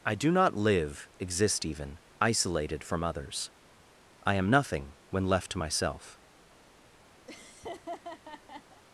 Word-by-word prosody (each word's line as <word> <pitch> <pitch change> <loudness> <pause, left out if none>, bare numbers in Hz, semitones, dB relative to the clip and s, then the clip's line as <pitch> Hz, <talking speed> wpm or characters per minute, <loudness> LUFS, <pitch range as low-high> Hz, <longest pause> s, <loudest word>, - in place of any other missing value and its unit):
I 105 - +1
do 145 +10 +2
not 185 +1 +5
live, 100 -9 +1
exist 95 +2 +2
even, 75 -1 -8 0.2
isolated 100 -8 +2
from 85 -1 -3
others; 85 -2 -4 0.7
I 100 - +3
am 95 0 +1
nothing 75 - +2 0.2
when 95 0 0
left 95 0 +1
to 100 - -4
myself. 80 -2 -2
95 Hz, 110 wpm, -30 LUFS, 80-105 Hz, 0.7 s, not